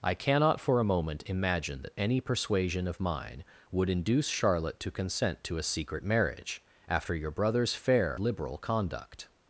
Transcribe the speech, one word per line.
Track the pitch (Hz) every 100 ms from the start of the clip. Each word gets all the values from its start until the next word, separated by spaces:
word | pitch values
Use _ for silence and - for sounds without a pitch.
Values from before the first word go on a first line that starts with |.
I | 92
cannot | 92 - 143 156 -
for | - 123
a |
moment | 107 92 80 76 -
imagine | 95 95 87 76 69
that | - -
any | 104 127
persuasion | - 123 - 98 92 92 90
of | 82
mine | 90 73 57 64 - - _
would | 92 92
induce | 90 85 127 151
Charlotte | - 107 87 80 -
to | 92
consent | - 95 - 107 71
to | - 80
a |
secret | - - 76 78
marriage, | 92 113 85 - - - _ _ -
after | 85 -
your | 82 76
brother's | 76 107 120 117
fair | - - 127 85 64
liberal | 110 - 69 65
conduct." | - 113 92 62 - - - _